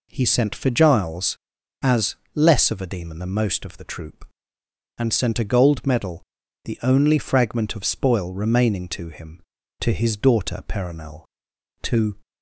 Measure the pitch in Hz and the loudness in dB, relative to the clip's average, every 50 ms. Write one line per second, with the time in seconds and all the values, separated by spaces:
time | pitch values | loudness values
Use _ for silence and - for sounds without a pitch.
0 | _ _ - - 131 - - - 113 104 - - - 135 120 117 160 156 135 107 | _ _ -4 -2 -2 0 0 0 0 -2 -4 -2 -2 -2 2 4 6 6 6 4
1 | 92 82 80 90 - - - _ _ _ _ _ _ _ _ _ - 135 127 113 | 2 -2 -6 -6 -6 -6 -8 _ _ _ _ _ _ _ _ _ 0 2 2 2
2 | 104 - - _ _ _ _ 151 151 170 147 - - - 107 95 98 87 95 90 | 0 -2 -6 _ _ _ _ 4 4 6 6 4 2 0 -2 -4 -6 -8 -8 -8
3 | 85 82 80 80 90 90 95 104 110 98 - - - 90 - - 78 - - - | -8 -8 -8 -8 -6 -2 -2 0 0 -2 -2 -6 -8 -12 -14 -14 -14 -12 -10 -10
4 | 80 78 - _ - - _ _ _ _ _ _ _ _ _ _ _ _ _ - | -10 -12 -12 _ -20 -20 _ _ _ _ _ _ _ _ _ _ _ _ _ -4
5 | 120 117 - - 127 120 110 - 110 101 123 123 131 147 147 - - 135 127 117 | -4 -2 -2 0 0 0 0 0 0 2 4 4 6 6 4 2 0 0 0 0
6 | - 92 85 82 _ _ _ _ _ _ _ _ _ - - - - 127 131 135 | -2 -4 -8 -10 _ _ _ _ _ _ _ _ _ -10 -8 -2 2 2 4 4
7 | 147 151 156 143 - - - 131 123 107 - 117 110 104 - 101 - - - - | 4 4 2 2 0 0 2 2 2 2 0 -4 -4 -4 -4 -6 -6 -6 -4 0
8 | - 131 120 104 87 90 92 95 104 113 117 123 123 117 101 92 90 90 - - | 2 2 2 2 0 -4 -4 -4 0 2 2 4 4 2 0 -2 -6 -8 -8 -8
9 | 85 82 80 - 80 80 82 - _ _ _ _ _ _ _ _ - 120 101 - | -10 -10 -10 -12 -14 -14 -14 -18 _ _ _ _ _ _ _ _ -2 -2 0 2
10 | 117 117 104 101 - 135 120 107 92 - 85 - - - - 104 92 87 85 82 | 0 -2 -2 2 4 4 4 4 0 -4 -8 -8 -4 -4 -4 -4 -4 -6 -8 -8
11 | 78 76 78 76 - _ _ _ _ _ _ _ _ _ _ _ - - 123 113 | -10 -12 -14 -16 -18 _ _ _ _ _ _ _ _ _ _ _ -4 0 0 2
12 | 110 107 98 - _ _ _ _ | 0 0 -4 -8 _ _ _ _